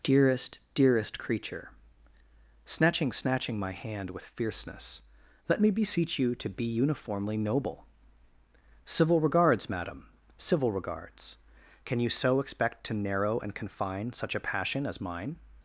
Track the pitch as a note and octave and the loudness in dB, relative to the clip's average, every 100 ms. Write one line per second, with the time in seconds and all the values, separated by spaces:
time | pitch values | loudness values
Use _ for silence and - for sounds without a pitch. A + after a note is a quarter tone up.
0 | - C3+ C3+ B2+ - - _ - C3+ A#2 | 4 6 6 4 -2 -8 _ 4 6 6
1 | G#2 - - A2+ - E2+ - - - _ | 0 -8 -2 -2 -2 -10 -14 -20 -20 _
2 | - _ _ _ _ _ - - D#3+ - | -20 _ _ _ _ _ -10 2 4 4
3 | C#3 - C3 B2+ - A2 F#2+ F#2+ A2+ G#2 | 0 0 0 0 -2 -2 -4 -6 -8 -6
4 | F#2+ F2+ - - A2 - - - - - | -6 -8 -12 -4 -4 -4 -8 -8 -8 -8
5 | - - - _ - E3+ G#3 G3+ A2 - | -14 -20 -20 _ 0 4 4 4 2 2
6 | E3 - B2 A#2+ A2 F#2 A#2 A2+ C#3+ D3 | 0 2 0 0 -6 -4 -2 2 2 0
7 | - G2+ G2+ G#2+ G#2 B2 F#2 - - _ | -4 -2 -2 0 0 0 -2 -8 -18 _
8 | - _ - _ _ _ _ - - - | -20 _ -20 _ _ _ _ -16 -6 2
9 | D#3+ E3+ D3+ E3+ E3+ A2 - F#2 E2+ D2 | 4 4 4 4 6 4 0 -6 -6 -10
10 | - _ _ - - E3+ B2+ F#2+ F2+ D#2+ | -18 _ _ -10 -2 2 2 0 -4 -8
11 | E2+ - - - _ - - - - A#2+ | -12 -14 -16 -16 _ -20 -20 -20 -4 -2
12 | A#2+ - C3 C3 C3+ - A#2 - - A2 | 0 2 2 2 0 -2 -2 -2 -6 -4
13 | G2+ G2 G#2 A#2 G#2 - G2+ - G2 F#2+ | 0 0 0 0 -4 -8 -10 -6 -4 -4
14 | A#2 - G#2+ G#2 - G2+ F#2 C3+ C#3 F2 | -6 -6 -6 -4 -4 -4 -2 -4 -4 -4
15 | F#2 E2+ A2 E3 - - | -6 -6 -8 -10 -16 -20